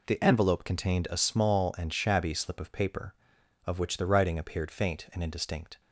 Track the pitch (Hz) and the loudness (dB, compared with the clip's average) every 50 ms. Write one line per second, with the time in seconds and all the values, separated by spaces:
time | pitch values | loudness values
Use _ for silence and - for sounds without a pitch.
0 | _ - 110 - 208 196 135 110 101 92 87 - - - 92 - - 95 90 90 | _ -2 -2 4 6 4 6 6 6 4 4 2 0 -4 -4 -2 0 0 0 2
1 | 82 - 90 90 - - - 110 107 107 104 98 92 90 - - 85 80 - - | 0 -2 -2 -2 -2 0 2 2 2 4 4 2 2 0 -2 -4 -6 -4 -4 -2
2 | - 107 101 92 90 82 76 - - - - - 80 - - - 101 95 - - | 0 2 2 2 2 0 -4 -4 -6 -8 -8 -10 -12 -12 -4 -2 -2 -2 -2 -8
3 | - - _ _ _ _ _ _ _ _ _ _ _ - 90 90 87 - - - | -10 -10 _ _ _ _ _ _ _ _ _ _ _ -6 -2 -2 -2 -4 -2 -4
4 | 92 90 101 98 98 90 80 80 78 - - 87 80 - - - 104 90 78 - | 0 4 4 4 4 4 0 -4 -6 -6 -6 -6 -6 -6 -4 -4 -2 -2 -2 -6
5 | - - - 95 85 80 78 82 - - 82 78 82 _ - _ _ _ | -12 -10 -6 -6 -6 -4 -4 -6 -6 -6 -8 -10 -10 _ -20 _ _ _